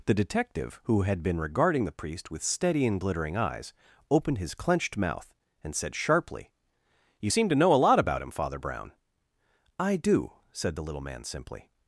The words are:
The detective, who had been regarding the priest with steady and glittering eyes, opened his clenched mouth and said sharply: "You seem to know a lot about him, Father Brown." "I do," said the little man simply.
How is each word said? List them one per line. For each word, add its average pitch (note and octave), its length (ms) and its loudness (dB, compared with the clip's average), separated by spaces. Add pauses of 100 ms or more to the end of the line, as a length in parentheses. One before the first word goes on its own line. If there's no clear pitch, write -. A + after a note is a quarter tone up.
The A#2 80 4
detective, G2 720 -2
who G#2+ 180 4
had F#2+ 180 0
been F2 180 0
regarding A#2+ 460 2
the D#2+ 60 -4
priest - 400 -10
with D#2 120 -8
steady D#3+ 420 0
and G#2 140 2
glittering E2+ 380 -2
eyes, C#2 360 -4 (360)
opened C#3+ 300 2
his E2+ 160 -6
clenched - 420 0
mouth E2 360 -2 (300)
and D#2 120 -8
said - 200 -4
sharply: - 560 -2 (680)
"You G#2 120 0
seem A3+ 200 2
to D3+ 60 4
know E3 180 6
a - 20 8
lot F#3+ 240 6
about C2+ 220 0
him, C2 100 -10
Father C#2 280 -6
Brown." A#1+ 340 -8 (840)
"I G3 180 0
do," D3+ 360 2 (180)
said F2 240 -4
the D#2+ 80 -6
little D2+ 180 -8
man C2 220 -10
simply. B1 460 -12 (180)